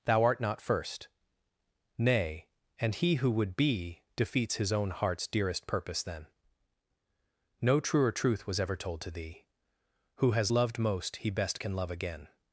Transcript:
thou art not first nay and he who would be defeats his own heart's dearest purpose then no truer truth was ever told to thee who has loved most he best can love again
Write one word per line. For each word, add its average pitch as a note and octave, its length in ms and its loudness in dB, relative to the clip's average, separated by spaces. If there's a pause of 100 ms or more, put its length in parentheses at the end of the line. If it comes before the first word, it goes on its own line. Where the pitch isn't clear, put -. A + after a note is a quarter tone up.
thou A2+ 180 4
art A#2+ 160 4
not A2 220 -2
first - 460 -2 (880)
nay G2+ 500 0 (320)
and A2 160 0
he F3 200 4
who B2+ 160 2
would G#2+ 240 0
be G2 460 -2 (140)
defeats A#2+ 400 0
his G2+ 160 0
own G#2 200 0
heart's F2+ 340 -2
dearest F#2+ 400 -2
purpose F2 380 -4
then D#2+ 240 -10 (1300)
no B2+ 180 4
truer C#3+ 320 4
truth A#2 340 0
was G2 140 -2
ever F#2+ 160 0
told E2+ 260 -6
to F2+ 100 -8
thee E2 340 -10 (720)
who B2+ 140 4
has A2 220 2
loved A#2+ 280 2
most G#2 380 0
he G#2+ 140 -4
best G2 300 -4
can G2 140 -4
love F#2 160 -2
again F2 380 -6 (240)